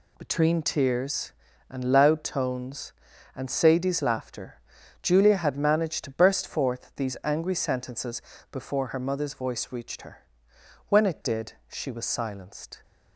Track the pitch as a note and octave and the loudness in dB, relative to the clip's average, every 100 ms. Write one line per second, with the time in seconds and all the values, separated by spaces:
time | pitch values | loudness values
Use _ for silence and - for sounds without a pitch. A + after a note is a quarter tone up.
0 | _ _ - - D#3+ E3+ - D3+ C3 B2 | _ _ -6 2 2 2 0 0 2 0
1 | C3+ - - _ _ _ _ C3 B2+ C3+ | -4 -6 -10 _ _ _ _ -4 4 6
2 | D3 D#3 - C#3 B2+ B2+ B2+ C#3 - _ | 6 4 -2 -2 -2 -2 -8 -12 -16 _
3 | _ - - - C3 - D#3+ E3 F#3 F3 | _ -20 -18 -10 -8 4 4 6 2 0
4 | C3 A2+ - - F#2 - _ - - _ | 0 -2 -6 -14 -14 -16 _ -20 -20 _
5 | - F3+ G#3 G3 D#3+ C3+ D3 D#3 D#3+ - | 2 6 6 4 0 2 2 2 0 -6
6 | - - F#3 F#3+ - D#3 C3 B2+ - - | -12 4 4 4 -6 -2 0 -2 -10 -4
7 | C3+ C3 D3+ D3+ E3+ F3+ - C3 - A#2+ | -4 -2 -4 -2 -2 -4 -2 -4 -4 -8
8 | B2 A#2 - - _ C3+ - C#3 B2+ C3+ | -8 -8 -14 -20 _ -12 -4 -4 -2 -4
9 | B2+ C#3 D3 - B2+ A#2+ - B2 A#2 - | -4 -4 -4 -4 -6 -6 -6 -8 -8 -12
10 | - - _ _ _ _ - - _ G#3 | -14 -18 _ _ _ _ -20 -20 _ 4
11 | G#3 - - A2+ A2+ - _ - C#3 A2+ | 4 -2 -2 -2 -4 -14 _ -10 -8 -8
12 | - - A2+ G2+ F#2 - - - _ _ | -6 -4 -4 -6 -12 -16 -18 -20 _ _
13 | _ | _